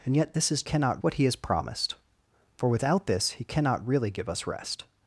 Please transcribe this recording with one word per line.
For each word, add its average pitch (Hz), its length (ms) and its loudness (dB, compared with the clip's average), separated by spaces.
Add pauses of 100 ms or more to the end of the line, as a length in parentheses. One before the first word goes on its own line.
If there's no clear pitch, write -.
And 131 100 2
yet 151 200 0
this - 180 0
is 147 120 0
cannot 139 420 0
what 165 120 0
He 139 100 4
has 127 100 2
promised, - 600 -4 (640)
for 127 120 0
without 135 380 2
this 92 240 2
He - 140 -10
cannot 131 420 0
really 123 240 2
give 95 180 -6
us - 180 -6
rest. - 380 -8 (220)